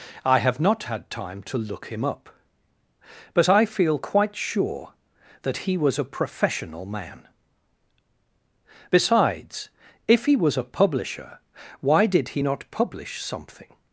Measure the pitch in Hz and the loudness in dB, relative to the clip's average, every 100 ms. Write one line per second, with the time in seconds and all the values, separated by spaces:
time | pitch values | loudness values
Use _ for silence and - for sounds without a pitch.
0 | - - 131 131 123 120 170 220 - 110 | -20 -6 2 2 2 2 0 0 -4 -8
1 | - - 92 98 - 123 110 101 - 107 | -6 -10 -8 -10 -6 -4 -4 -8 -8 -4
2 | 139 - - _ _ _ _ _ _ _ | -4 -4 -14 _ _ _ _ _ _ _
3 | - - - - 165 202 226 - 165 147 | -20 -20 -2 2 6 4 4 2 0 0
4 | - 202 208 - - 214 117 69 78 _ | 0 2 2 -4 -6 -2 -2 -4 -10 _
5 | _ _ _ - 135 127 - 185 147 127 | _ _ _ -8 -6 -4 -4 0 0 0
6 | 131 - 139 - 185 - 92 82 95 104 | -6 -4 -6 0 -2 -2 -8 -10 -8 -8
7 | 82 67 _ _ _ _ _ _ _ _ | -8 -16 _ _ _ _ _ _ _ _
8 | _ _ _ _ _ _ _ - - 180 | _ _ _ _ _ _ _ -20 2 2
9 | - 226 139 82 - - - _ - _ | 4 4 4 0 -10 -16 -16 _ -20 _
10 | - 233 285 269 160 127 - - 190 139 | 2 2 4 2 2 0 -6 2 2 2
11 | - - 65 - _ - - - 135 160 | -4 -10 -14 -20 _ -20 -20 -6 2 4
12 | 214 175 131 - 143 139 - - 240 - | 4 2 0 -2 -2 -2 -8 -4 -4 -4
13 | - - - 80 76 - - _ _ | -12 -12 -10 -10 -12 -20 -20 _ _